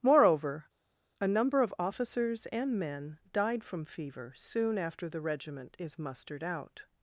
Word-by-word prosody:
Moreover, 155 - +8 0.6
a 195 - +4
number 250 +7 +5
of 235 - +2
officers 230 +4 -1
and 240 0 0
men 150 -3 -5
died 220 +2 +2
from 170 -6 -6
fever 135 -6 -9
soon 225 - 0
after 170 0 -3
the 160 0 -6
regiment 150 -4 -5
is 165 -2 -6
mustered 145 +1 -7
out. 180 - -5
170 Hz, 145 wpm, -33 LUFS, 150-230 Hz, 0.6 s, Moreover